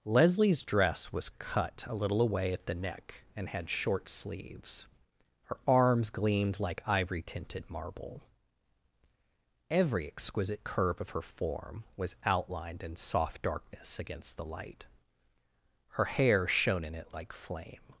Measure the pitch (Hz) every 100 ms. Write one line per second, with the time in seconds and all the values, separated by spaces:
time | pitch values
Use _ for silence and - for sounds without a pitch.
0 | 107 113 170 185 214 160 - 104 90 -
1 | - 85 - - - - 87 - - 110
2 | 101 104 120 95 92 90 - 87 92 -
3 | - - - - 98 92 85 - - 95
4 | - - 104 95 - - - - - _
5 | _ _ _ _ - - - 127 127 120
6 | 113 - 107 101 101 98 95 82 - 98
7 | 90 90 - - 85 - - 80 80 -
8 | - - _ _ _ _ _ _ _ _
9 | _ _ _ _ _ _ _ 170 170 104
10 | 73 - - - 98 104 - - 92 85
11 | 92 85 - - 85 71 - 110 - -
12 | 90 - 107 92 - 87 85 85 82 80
13 | - 92 80 - 92 78 - - - -
14 | 87 85 - - 82 87 98 - - -
15 | _ _ _ _ _ _ _ _ _ -
16 | 104 - 131 101 87 - - 92 78 82
17 | - 82 82 - - 85 92 - - -